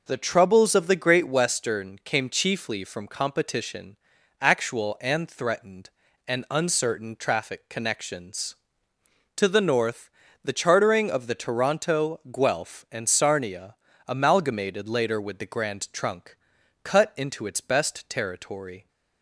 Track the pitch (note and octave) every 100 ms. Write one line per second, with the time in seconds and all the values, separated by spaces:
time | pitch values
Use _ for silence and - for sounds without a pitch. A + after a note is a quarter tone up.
0 | - C3 - F3 F3+ A3+ A3 G3+ E3+ F#3+
1 | E3+ F3 D3 C3 A#2+ - A#2+ G#2 F#2+ G2
2 | - C#3+ B2+ - F#3+ G3 - G#2 F#2 A#2
3 | G#2 - C#3 D#3+ - A#2+ - G2+ F#2 F#2+
4 | _ _ _ _ C#3 F3+ - B2 G#2 -
5 | B2+ D3+ E3+ - A#2+ A2 G#2 F#2 - _
6 | _ _ - B2+ - D3+ F3 - B2 G#2+
7 | A2+ A2 - A2 - - _ C3 A2+ G#2+
8 | - F2+ F2 - - - _ _ _ _
9 | _ _ _ - G3+ G3+ F#3 B2+ A2+ A#2
10 | - _ _ _ - - F3 F#3 G#3 A3
11 | G#3+ C3 A#2 A#2 - A#2 C3 D#3 - D#3
12 | D#3 D#3 C3 B2 C3 E2+ F2 - _ A2+
13 | A2+ - D3 D3+ A2+ G2 F#2+ _ _ _
14 | - C3 C#3 F#3+ C#3+ G#2+ G2 F#2+ G#2 A#2
15 | A2+ A2 G#2 F#2 G#2+ A#2 G#2+ G2+ - -
16 | B2 F2+ - _ _ _ _ _ - G3
17 | G#3+ - C#3 - G#2 - - C3 D3+ -
18 | - - G2+ F2+ - G2 F#2+ F#2 _ _
19 | _ _